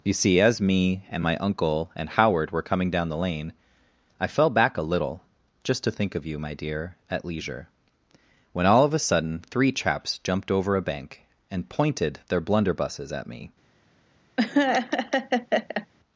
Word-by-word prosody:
"You 100 Hz, -, +1 dB
see, 95 Hz, -2 st, +5 dB
as 115 Hz, -1 st, +6 dB
me 95 Hz, -1 st, +2 dB
and 85 Hz, -, -4 dB
my 80 Hz, -1 st, +2 dB
uncle 80 Hz, -4 st, -1 dB
and 80 Hz, -1 st, -6 dB
Howard 105 Hz, -5 st, +3 dB
were 80 Hz, -1 st, -1 dB
coming 90 Hz, -1 st, -1 dB
down 85 Hz, -2 st, -1 dB
the 75 Hz, -, -5 dB
lane, 80 Hz, -3 st, -3 dB, 0.7 s
I -, -, -1 dB
fell -, -, +4 dB
back -, -, +3 dB
a 80 Hz, -, -2 dB
little, 90 Hz, +1 st, -2 dB, 0.4 s
just -, -, -1 dB
to -, -, +1 dB
think 100 Hz, -3 st, -4 dB
of -, -, -5 dB
you, 75 Hz, -1 st, -6 dB
my 75 Hz, 0 st, -7 dB
dear, 75 Hz, +4 st, -7 dB
at -, -, -4 dB
leisure; 80 Hz, -2 st, -8 dB, 0.9 s
when 90 Hz, +1 st, +1 dB
all 120 Hz, +8 st, +8 dB
of 150 Hz, -, -3 dB
a 160 Hz, -, +2 dB
sudden 80 Hz, -, +1 dB
three 130 Hz, +9 st, +1 dB
chaps -, -, -1 dB
jumped 95 Hz, +1 st, -3 dB
over 95 Hz, 0 st, +2 dB
a 95 Hz, -, -5 dB
bank, -, -, -7 dB, 0.2 s
and 90 Hz, -3 st, -6 dB
pointed 150 Hz, 0 st, -1 dB
their 90 Hz, -, +2 dB
blunderbusses 100 Hz, +2 st, -1 dB
at -, -, -7 dB
me. -, -, -14 dB
90 Hz, 165 wpm, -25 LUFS, 80-100 Hz, 0.9 s, all